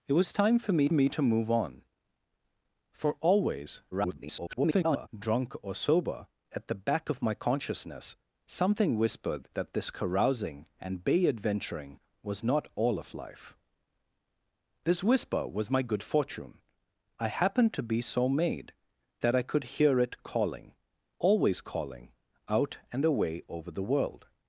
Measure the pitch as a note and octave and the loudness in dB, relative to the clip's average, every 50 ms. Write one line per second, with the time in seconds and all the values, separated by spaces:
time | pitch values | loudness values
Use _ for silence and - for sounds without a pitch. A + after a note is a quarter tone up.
0 | _ - C#3 E3 F#3 - - - G3+ G#3+ A#3+ A#3 - - F#3 D#3 C#3+ C#3+ E3 D3 | _ 2 2 2 2 2 2 2 2 4 2 2 2 2 2 2 4 4 4 4
1 | C3+ C3+ - - C#3+ A#2+ A2+ A2+ A2+ A2 A#2 A#2 F#2+ C#2+ B1+ C2+ _ _ _ _ | 4 2 2 2 2 4 4 2 2 2 0 0 0 -4 -8 -14 _ _ _ _
2 | _ _ _ _ _ _ _ _ _ _ _ _ _ _ _ _ _ _ _ - | _ _ _ _ _ _ _ _ _ _ _ _ _ _ _ _ _ _ _ -2
3 | - F#2+ - _ - E3 G3 G#3 E3 G#2+ D2 C#2 D2 D#2 - - _ _ F#2 F#2+ | -2 -2 -2 _ 2 2 4 4 2 0 -2 -4 -6 -8 -8 -10 _ _ -2 -2
4 | G2+ - - - - D2+ - - F2 E2+ - A#2+ C#3 D#3 - G3 E3+ E3 D3 C3 | -2 -2 -2 -6 -8 -8 -6 -6 -6 -6 -2 0 0 2 2 2 2 2 0 -2
5 | A#2 - - G#2 G2 G#2+ A2 B2+ C3 B2+ - - - G2 F#2+ - - - D#3 F3+ | -4 -12 -12 -6 -2 0 0 0 -2 -4 -8 -10 -8 -8 -6 -2 2 2 2 2
6 | D3+ G2 C#2+ A#1 - _ _ _ _ _ - G#2 - - G#2+ G2 - - C#3+ D#3+ | 2 -2 -6 -6 -12 _ _ _ _ _ -10 -10 -6 -6 -8 -4 -2 -2 -2 0
7 | _ - C#3 - A#2 A2 G#2 _ - A#2+ C3 C#3+ - - G2+ - - E2+ D2 B1+ | _ -4 -4 0 0 -2 -2 _ 0 -2 0 0 -2 -6 -6 -6 -6 -8 -10 -8
8 | - - - _ _ _ _ _ _ - - - F3+ G3 G#3 - G#3+ E3 A#2+ G#2+ | -8 -10 -10 _ _ _ _ _ _ -8 -2 0 2 2 2 2 2 2 4 2
9 | A2 A2 - - - E2+ D2+ C#2+ - _ _ G2 F#2 _ - A2 - - - - | 2 0 0 -2 -2 -4 -4 -4 -8 _ _ -6 -6 _ -4 -4 -4 -4 -4 -4
10 | A2 F2+ F2+ G2 G#2+ C3 C3+ A#2 G#2+ E2 C#2+ C#2+ D2+ _ _ _ - F#2 F#2+ F2+ | -4 0 2 2 2 2 0 -2 -4 -6 -6 -10 -16 _ _ _ -6 -6 -6 -2
11 | - - D3 F#3 F#3 D#3 B2+ A2 G2 A2 G2+ G#2 - - F2+ D#2 C#2+ C#2 C#2+ - | 0 0 2 4 2 2 0 0 -2 0 0 0 -2 -4 -8 -8 -8 -10 -16 -20
12 | _ _ _ _ - G#2 G2+ F2+ - A#2 C#3 D3+ - - _ G2+ A2 A#2+ G#2+ E2 | _ _ _ _ -6 -4 -4 -2 0 0 0 0 -2 -4 _ 0 0 0 0 -2
13 | D2+ - - D2 B1+ G1+ - - - - - _ _ _ _ _ _ _ _ _ | -6 -8 -10 -10 -10 -12 -14 -16 -18 -20 -20 _ _ _ _ _ _ _ _ _
14 | _ _ _ _ _ _ _ _ _ _ _ _ _ _ _ _ _ E3 F3+ - | _ _ _ _ _ _ _ _ _ _ _ _ _ _ _ _ _ 0 0 2
15 | F3+ G#3+ B3+ B3 - _ - E2 C#2 B1 D#2 G2+ G#2+ G#2 C3 C3 C3 G#2+ A2 G2+ | 4 4 4 4 2 _ -2 -2 -2 -2 -2 -4 -2 2 0 0 2 0 -2 -2
16 | - - - D3+ C#3 - - - C#2+ A#1+ - - _ _ _ _ _ _ _ _ | -2 0 0 0 0 0 -6 -10 -10 -12 -16 -20 _ _ _ _ _ _ _ _
17 | _ _ _ - A2+ A2 - - F3 G3 - - A#3+ A2 - - A#2+ A2 A2+ A#2 | _ _ _ -4 -4 -4 0 0 0 2 4 4 2 2 2 -2 -2 0 0 0
18 | A#2 - - - B2+ C3 C3+ D3 F3 E3 F#2+ C#2+ B1 - _ _ _ _ _ _ | 0 0 0 2 2 2 2 0 0 0 -2 -4 -8 -14 _ _ _ _ _ _
19 | _ _ _ _ - A#2+ B2 B2+ B2 - - D3 C#3 - - - D3+ D3 C3+ B2 | _ _ _ _ 0 2 2 2 0 2 -2 -2 -2 -2 0 2 4 4 6 4
20 | B2 - - _ _ - - A#2+ G#2+ F2 C#2 A#1 G#1+ G#1 _ _ _ _ _ _ | 2 0 -2 _ _ -4 0 0 0 0 -2 -6 -12 -18 _ _ _ _ _ _
21 | _ _ _ _ - F#3 G#3+ G#3 D3 G#2 F2+ - - - - F2 D2+ C#2 B1+ B1 | _ _ _ _ 2 4 4 4 4 2 2 0 -4 -6 -6 -4 -4 -4 -8 -14
22 | A#1+ - _ _ _ _ _ _ _ - G#2+ - C#3+ C3+ - - _ _ - B2+ | -16 -18 _ _ _ _ _ _ _ 0 2 2 2 0 -4 -16 _ _ -2 0
23 | D3 D#3+ D3 A2+ F#2 E2 D#2+ E2+ - - F2 E2+ D#2+ F2 D#2+ G2 G2 G#2+ C3+ C#3+ | 2 2 4 2 2 0 0 -6 -8 -8 -10 -8 -8 -6 -4 -4 -2 0 0 0
24 | A2+ - - B1 - _ _ _ _ | 0 -2 -4 -10 -20 _ _ _ _